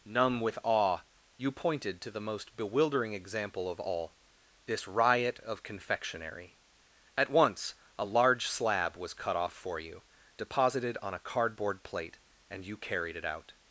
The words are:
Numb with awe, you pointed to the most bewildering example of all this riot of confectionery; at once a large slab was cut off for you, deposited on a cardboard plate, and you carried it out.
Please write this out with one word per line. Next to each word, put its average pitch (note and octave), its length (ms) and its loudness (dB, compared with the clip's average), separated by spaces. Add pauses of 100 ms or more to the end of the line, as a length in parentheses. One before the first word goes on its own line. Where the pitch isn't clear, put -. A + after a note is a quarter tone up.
Numb B2 380 2
with A2+ 220 0
awe, G#2 380 4 (360)
you C3+ 140 -2
pointed C3 500 -2
to A2+ 100 -10
the G#2 100 -6
most G#2+ 340 -6
bewildering A#2+ 580 2
example G2 560 -4
of F2 100 -6
all E2+ 340 -4 (520)
this A2+ 220 -4
riot A#2+ 540 4
of A2 200 -8
confectionery; F2+ 960 -8 (580)
at C3+ 140 2
once C3+ 460 4 (240)
a G#2+ 60 0
large A#2+ 420 4
slab G2 480 2
was F2 180 -8
cut G2 220 -2
off F2 180 0
for E2+ 260 -6
you, E2 220 -12 (360)
deposited B2 680 0
on G2 100 -4
a F2 60 -6
cardboard A2 640 -2
plate, E2+ 340 -6 (320)
and F#2+ 160 -10
you G#2 120 -8
carried E2+ 380 -4
it E2 100 -8
out. D#2+ 280 -6 (160)